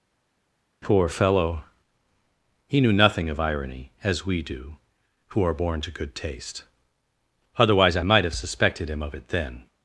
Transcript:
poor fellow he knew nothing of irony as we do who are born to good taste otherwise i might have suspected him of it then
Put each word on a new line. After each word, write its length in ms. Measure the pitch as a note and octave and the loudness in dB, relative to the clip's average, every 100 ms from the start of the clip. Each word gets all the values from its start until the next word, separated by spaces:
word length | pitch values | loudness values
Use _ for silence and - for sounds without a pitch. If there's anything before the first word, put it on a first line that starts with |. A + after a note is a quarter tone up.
| _ _ _ _ _ _ _ _ | _ _ _ _ _ _ _ _
poor 240 | - G2+ E2+ | 2 2 2
fellow 560 | - F#2+ G2 E2+ E2 - _ _ _ _ _ _ _ _ _ _ | 2 2 4 0 -4 -12 _ _ _ _ _ _ _ _ _ _
he 140 | C#3 | 2
knew 100 | B2 | 4
nothing 380 | G2 G#2 - D#2+ | 6 4 4 -4
of 100 | D2+ | -2
irony 540 | D#2+ D2 C2 C2 C2 _ | -2 -2 -6 -12 -16 _
as 220 | G#2 D#2+ | -4 -2
we 160 | F#2 F2+ | -2 -4
do 380 | D#2 C2+ C#2 D#2 _ _ _ _ _ | -6 -12 -14 -20 _ _ _ _ _
who 120 | A2 | -2
are 120 | F2 | 0
born 260 | D#2+ E2+ D#2+ | 0 -2 -4
to 120 | D2+ | -6
good 220 | - D2 | -10 -10
taste 520 | - D#2+ B1 - - - _ _ _ _ _ _ _ _ - | -8 -10 -10 -14 -16 -18 _ _ _ _ _ _ _ _ 2
otherwise 380 | A2+ G2 F#2 | 4 6 4
i 80 | E2+ | 4
might 240 | E2+ G#2+ | 4 4
have 80 | F2 | 2
suspected 560 | - - - G2+ - D2+ | -4 -10 0 0 0 -8
him 140 | D2+ | -6
of 100 | D2 | -8
it 160 | C#2+ - | -10 -6
then 380 | F2 C#2+ C2 - _ | -6 -6 -12 -20 _